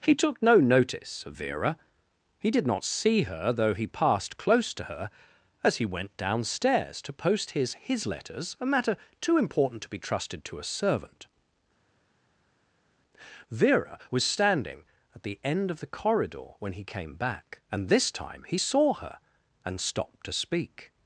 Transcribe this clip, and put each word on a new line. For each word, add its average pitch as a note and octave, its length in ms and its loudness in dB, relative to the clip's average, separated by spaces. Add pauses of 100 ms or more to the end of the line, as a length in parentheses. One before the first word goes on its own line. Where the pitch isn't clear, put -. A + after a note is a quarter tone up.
He D4+ 120 6
took D4+ 260 0
no A3+ 140 8
notice B2+ 720 4
of - 80 -12
Vera. D#2 440 -2 (640)
He A#3 120 0
did A3 160 2
not G2+ 180 0
see A3 380 2
her, F2+ 280 -2
though A2 240 2
he G#2+ 120 -4
passed A2+ 500 0
close A3+ 380 2
to E2+ 100 -8
her, E2+ 240 -10 (520)
as - 160 2
he A#2+ 80 0
went F#2 320 -6
downstairs A2 840 0
to - 120 -12
post - 380 -2
his C3 220 -2
his - 340 -4
letters - 540 -8
a B3+ 40 -6
matter B3 300 0 (240)
too E4 180 2
important C#3 460 0
to - 60 -14
be G2+ 100 -8
trusted - 460 -4
to - 140 -10
a D2+ 40 -10
servant. - 640 -2 (2250)
Vera A#2 480 2 (140)
was B2+ 140 2
standing B2 600 0 (300)
at - 80 -18
the G2+ 220 -6
end F3 260 0
of D#3 100 -8
the - 120 -10
corridor E2 680 -2
when G2 120 -4
he G2 120 -10
came D#2+ 300 -10
back, A2+ 460 -6 (100)
and G2 180 -4
this A#3 220 2
time C2+ 360 -12
he F3+ 120 -2
saw C#4+ 360 2
her, - 240 -10 (480)
and F#2 160 -6
stopped - 440 -6
to - 80 -8
speak. - 600 -6 (120)